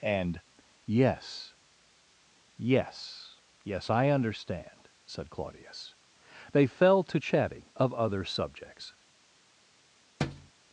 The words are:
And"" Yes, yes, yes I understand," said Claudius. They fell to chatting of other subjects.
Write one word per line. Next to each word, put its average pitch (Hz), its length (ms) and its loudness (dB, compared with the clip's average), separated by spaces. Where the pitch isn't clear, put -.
And"" 92 400 -2
Yes, 110 680 0
yes, - 800 -2
yes 95 260 -6
I 123 200 4
understand," 110 800 -4
said - 240 -12
Claudius. - 680 -12
They 143 140 6
fell 185 380 4
to - 140 -4
chatting 143 500 0
of 131 180 2
other 110 300 0
subjects. - 720 -8